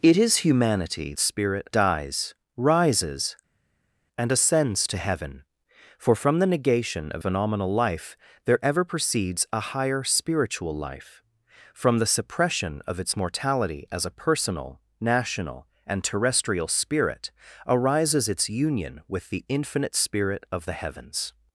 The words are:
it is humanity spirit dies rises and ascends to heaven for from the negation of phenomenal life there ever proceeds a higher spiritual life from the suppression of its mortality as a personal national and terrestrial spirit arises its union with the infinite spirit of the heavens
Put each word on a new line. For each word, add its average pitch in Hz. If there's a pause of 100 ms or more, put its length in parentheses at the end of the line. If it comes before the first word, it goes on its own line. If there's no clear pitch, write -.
it 165
is 226
humanity 107
spirit 101
dies 80 (220)
rises 123 (800)
and 120
ascends 135
to 98
heaven 78 (540)
for 120
from 147
the 190
negation 123
of 82
phenomenal 98
life 107 (300)
there 120
ever 147
proceeds 107
a 110
higher 135
spiritual 110
life 67 (500)
from 117
the 110
suppression 104
of 87
its -
mortality 98
as 90
a 87
personal 78 (200)
national 110 (200)
and 98
terrestrial 104
spirit - (360)
arises 135
its -
union 107
with 92
the -
infinite 139
spirit 101
of 87
the 90
heavens 65 (220)